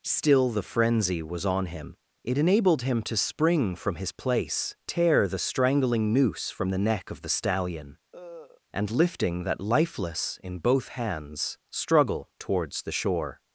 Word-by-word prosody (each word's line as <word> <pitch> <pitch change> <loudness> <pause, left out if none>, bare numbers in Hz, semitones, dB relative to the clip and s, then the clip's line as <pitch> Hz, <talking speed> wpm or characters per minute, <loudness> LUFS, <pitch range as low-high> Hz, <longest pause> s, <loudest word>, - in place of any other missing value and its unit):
Still 135 -4 +4
the 105 -4 -2
frenzy 110 -7 +1
was 85 +3 -6
on 95 0 0
him. 80 -4 -11 0.3
It 125 +3 -2
enabled 180 - +4
him 120 -3 -1
to 110 +1 -4
spring 150 - +2
from 90 +1 -4
his 90 +2 -4
place, 125 -2 -1
tear 170 -11 +3
the 95 0 -5
strangling 125 - +2
noose 130 -3 +1
from 95 - -4
the 95 0 -1
neck 105 -2 -1
of - - -10
the - - -10
stallion, 90 -7 0 0.7
and 105 +1 -3
lifting 115 - 0
that - - -3
lifeless 105 - -1
in 90 -1 -9
both 130 +8 +1
hands 80 - -4
struggle - - +2
towards - - -2
the - - -7
shore. - - -2
110 Hz, 155 wpm, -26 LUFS, 90-130 Hz, 0.7 s, Still